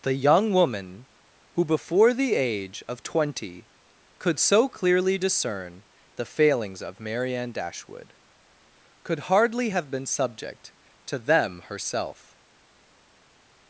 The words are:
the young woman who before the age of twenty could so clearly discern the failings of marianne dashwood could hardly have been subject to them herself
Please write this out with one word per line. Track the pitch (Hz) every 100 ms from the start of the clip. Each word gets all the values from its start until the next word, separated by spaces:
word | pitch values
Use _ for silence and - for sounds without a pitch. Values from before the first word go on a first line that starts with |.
the | 135
young | 135 135 170 220
woman | 185 160 104 92 95 131 _ _ _ _
who | -
before | 160 156 - 180 226
the | 247 269
age | 180 127 104 95 - -
of | 123
twenty | - 165 147 - 98 90 - _ _ _ _ _
could | 175 156
so | - 202 262
clearly | - 180 180 185 190
discern | 185 - 120 101 90 90 - _ _
the | -
failings | 120 - 151 131 104 92
of | 92 95
marianne | 110 113 127 123 123
dashwood | 107 85 - - 50 - _ _ _ _ _ _ _ _ _
could | - 156 -
hardly | 190 233 240 240
have | 185 143
been | 131 135
subject | - 127 113 - - - _ _ _ -
to | 131
them | 117 156 107 90 -
herself | 101 - 117 82 - - _ _ _ _ _ _ _ _ _ _ _ _ _